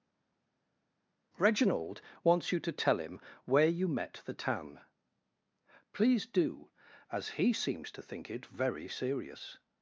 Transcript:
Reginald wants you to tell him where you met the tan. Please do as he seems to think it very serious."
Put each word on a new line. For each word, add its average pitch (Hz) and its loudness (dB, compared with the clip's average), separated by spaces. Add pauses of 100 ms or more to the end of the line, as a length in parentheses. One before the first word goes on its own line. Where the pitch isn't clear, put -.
(1400)
Reginald 165 2 (200)
wants 175 4
you 170 2
to 160 -4
tell 117 2
him 87 -8 (280)
where 147 6
you 175 0
met 110 -4
the - -8
tan. 78 -4 (1120)
Please 240 2
do 127 0 (400)
as - -6
he 220 4
seems 85 -4
to - -12
think - -10
it 120 -8
very 95 -4
serious." 123 -6 (240)